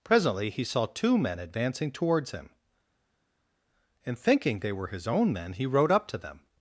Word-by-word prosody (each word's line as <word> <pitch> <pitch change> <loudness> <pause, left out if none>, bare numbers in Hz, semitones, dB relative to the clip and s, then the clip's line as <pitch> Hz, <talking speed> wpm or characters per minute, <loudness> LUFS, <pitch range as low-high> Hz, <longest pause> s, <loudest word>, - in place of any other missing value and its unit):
Presently 105 - +3
he 125 - -4
saw 115 -1 -1
two 235 +3 +1
men 90 - 0
advancing 120 - -4
towards 165 -1 0
him, - - -12 1.6
and 125 -2 -5
thinking 240 - +2
they 105 0 -4
were 95 -1 -6
his 95 -3 -10
own 225 +3 +3
men 90 -4 -7
he 130 +8 -4
rode 140 +6 +4
up 210 +1 +4
to - - -6
them. - - -14
130 Hz, 180 wpm, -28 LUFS, -, 1.6 s, rode